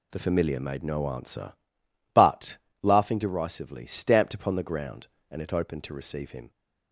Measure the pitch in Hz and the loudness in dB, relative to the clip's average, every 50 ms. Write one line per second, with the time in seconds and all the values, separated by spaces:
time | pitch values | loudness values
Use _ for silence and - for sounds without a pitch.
0 | _ _ - 92 - 92 90 90 85 78 69 64 67 69 69 69 78 76 76 76 | _ _ -12 -6 -2 0 2 2 2 2 0 -4 -4 -8 -8 -6 -6 -4 -4 -2
1 | 73 69 65 60 - - - 55 50 50 - _ _ _ _ _ _ _ _ _ | -4 -4 -6 -8 -8 -10 -10 -10 -10 -12 -16 _ _ _ _ _ _ _ _ _
2 | _ _ _ 117 101 80 - - - - - - _ _ _ _ - 101 101 104 | _ _ _ 8 8 8 6 0 -10 -10 -10 -12 _ _ _ _ 2 4 4 4
3 | 101 - 117 104 104 98 90 87 80 87 - - 71 - 69 62 58 - - - | 4 2 -4 -4 -2 -4 -2 -4 -4 -4 -6 -8 -8 -10 -12 -14 -8 -6 -6 -4
4 | - - 117 110 - - - 101 - 104 95 90 90 - 82 76 71 65 53 - | 4 6 6 6 6 2 -4 -4 -4 -2 -2 -2 -2 -4 -6 -6 -6 -8 -12 -14
5 | - _ _ _ _ _ - 78 78 - 92 85 85 - - 78 - - 76 69 | -18 _ _ _ _ _ -10 -10 -8 -4 -4 -4 -4 -4 -8 -12 -10 -10 -12 -8
6 | - - - 71 71 - - 64 58 60 _ _ _ _ _ _ _ _ | -8 -6 -6 -6 -8 -10 -12 -14 -14 -16 _ _ _ _ _ _ _ _